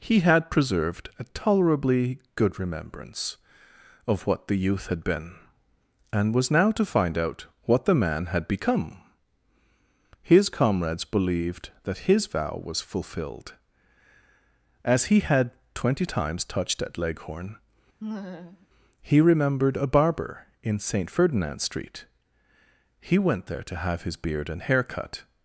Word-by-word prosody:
He 220 -3 +4
had 165 -1 +5
preserved 90 - 0
a - - -9
tolerably 140 - +2
good 105 -5 +1
remembrance 90 -5 -7 0.7
of - - -1
what - - -1
the 100 - +1
youth 95 0 -1
had 85 -3 -4
been, 85 +1 -4 0.7
and 105 +1 +1
was 125 +1 +2
now 185 +8 +5
to 220 0 0
find 85 - 0
out 80 -1 -4 0.2
what - - +3
the - - +5
man 80 +3 +1
had 85 -2 -3
become. - - -1 1.2
His 195 +4 +7
comrades 85 -6 0
believed 90 -3 -2
that 95 - -7
his 205 +2 +6
vow 75 - -5
was - - -3
fulfilled. - - -8 1.3
As 125 +1 +3
he 210 0 +6
had 130 -10 +2 0.2
twenty 135 +9 0
times 80 - -3
touched - - -2
at - - -7
Leghorn, 85 +4 -7 1.4
he 150 0 +6
remembered 140 -5 +4
a 140 - -1
barber 150 +4 +1 0.2
in 105 -1 -2
Saint 100 -3 -3
Ferdinand 105 - +1
Street; - - -6 0.9
he 180 - +2
went 170 - 0
there - - -8
to 90 -1 -8
have 85 -1 -3
his 85 -3 -6
beard 75 -3 -5
and - - -8
hair 130 -1 +3
cut. - - -10
110 Hz, 135 wpm, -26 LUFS, -, 1.4 s, His